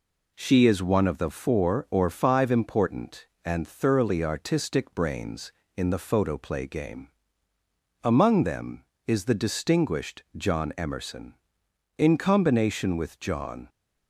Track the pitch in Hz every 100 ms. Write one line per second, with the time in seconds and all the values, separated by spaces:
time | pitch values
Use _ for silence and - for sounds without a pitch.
0 | _ _ _ - - 131 120 95 90 95
1 | 95 73 82 - - 113 87 113 - 98
2 | 90 - 135 131 131 120 110 113 95 62
3 | 58 - - _ 85 85 80 - 139 135
4 | 113 87 80 76 - 156 - 135 - -
5 | 82 64 57 57 - _ _ - 90 95
6 | - 110 85 73 - 71 67 80 65 60
7 | 65 _ _ _ _ _ _ _ _ _
8 | 120 123 220 208 101 64 60 60 _ _
9 | - 110 107 107 110 - - 170 147 76
10 | - - _ 82 98 80 76 - 80 67
11 | - 60 60 _ _ _ _ _ _ -
12 | 151 165 190 202 165 117 110 - 98 85
13 | 78 - - 76 64 62 62 _ _ _